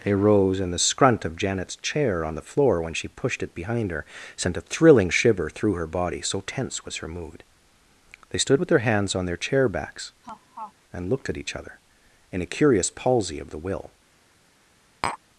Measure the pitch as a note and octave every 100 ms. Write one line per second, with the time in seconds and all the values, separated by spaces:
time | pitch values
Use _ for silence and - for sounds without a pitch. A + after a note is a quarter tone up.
0 | G2+ G2+ G#2 G#2 F#2+ F#2+ F2+ F2 - -
1 | C#3 A2 F2+ E2+ G2 F#2+ F2 - - D3+
2 | C#3 F2 D#2+ D2+ - - C#3 F2 E2 D#2+
3 | - - C3 - F#2 - G#2 A#2 G#2 D#2
4 | - - - - F2+ E2+ - - D#3+ C3
5 | F2+ - A#2+ F#2+ D#2 - A2 F2 D#2+ F2+
6 | F2+ D2 - G2 - - A#2 - - -
7 | - F2 D#2+ - - _ _ _ _ _
8 | _ - - - - C3+ - D#3+ A#2 G#2+
9 | G2+ F#2+ F2+ E2+ - C3+ B2+ E2+ - -
10 | - _ - A3 _ - G#3+ _ _ F2
11 | F2+ C3 - D2 - - - - _ _
12 | _ _ _ F#2+ E2+ - D3+ G#2 E2 -
13 | B2+ B2+ F2+ D2 D2 D#2 F2 F2+ - _
14 | _ _ _ _ _ _ _ _ _ _
15 | - - _